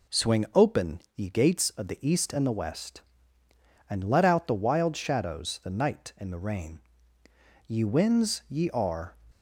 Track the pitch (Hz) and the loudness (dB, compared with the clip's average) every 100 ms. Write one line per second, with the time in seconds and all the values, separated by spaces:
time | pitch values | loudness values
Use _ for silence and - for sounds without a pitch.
0 | _ - 113 110 107 175 214 113 85 76 | _ -2 2 2 4 6 6 4 0 -6
1 | _ - 92 110 147 190 - - 95 101 | _ -8 -4 2 2 2 -4 -4 -8 -4
2 | 135 170 - 143 135 104 80 - - - | -2 0 -2 -2 -2 -2 -6 -8 -16 -18
3 | _ _ _ _ _ _ _ _ _ 104 | _ _ _ _ _ _ _ _ _ -6
4 | 98 143 185 170 - 107 110 156 170 151 | 0 4 4 2 0 0 2 2 0 -2
5 | - 135 90 78 - - 95 98 139 - | -2 -2 -2 -8 -10 -10 -6 -2 -2 -4
6 | - _ 98 87 101 104 80 80 _ _ | -16 _ -10 -6 -6 -6 -8 -14 _ _
7 | _ _ _ _ _ _ - 113 107 131 | _ _ _ _ _ _ -6 -2 2 2
8 | 220 233 214 - - 139 170 123 95 82 | 4 2 2 -4 -6 -4 -2 0 -2 -4
9 | 85 - - _ | -10 -16 -20 _